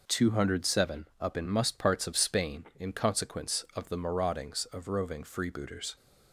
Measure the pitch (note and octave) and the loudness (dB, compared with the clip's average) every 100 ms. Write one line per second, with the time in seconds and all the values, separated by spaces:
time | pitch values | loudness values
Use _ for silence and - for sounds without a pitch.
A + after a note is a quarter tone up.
0 | - - A#2 G#2+ G2+ F2+ - - F2 D#2 | -4 4 4 6 4 4 2 2 2 0
1 | D#2+ _ F2+ F2 E2 G#2 - - F#2+ F#2 | -12 _ -4 -2 0 2 0 2 2 2
2 | - - - G2+ E2 C#2+ - _ F#2+ - | 0 0 2 2 0 -6 -14 _ -8 0
3 | A2 G2+ - F2 - - - - - F2 | 2 2 -4 -6 -4 -4 -4 -8 -4 -4
4 | F2 F2 F2+ D#2 D2 - - F#2 F2+ G2 | -2 0 0 -2 -6 -8 -6 -8 -4 -2
5 | F2+ D2+ D2 - F2 D2 C#2+ - - - | -2 -6 -8 -4 -4 -4 -10 -8 -10 -12
6 | _ _ _ | _ _ _